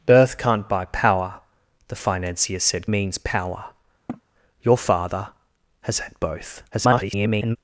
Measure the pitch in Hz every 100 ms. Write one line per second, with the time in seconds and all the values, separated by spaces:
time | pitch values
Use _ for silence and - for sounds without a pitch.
0 | - 127 131 - 123 110 101 98 92 -
1 | 113 95 92 - _ _ _ _ _ 101
2 | - 92 90 87 - 92 - 87 101 104
3 | 98 - - 101 90 92 - _ _ _
4 | - - _ _ _ _ 117 120 - 90
5 | 90 95 101 _ _ _ _ _ - -
6 | - _ 85 78 - - - 110 127 123
7 | 196 101 214 214 117 113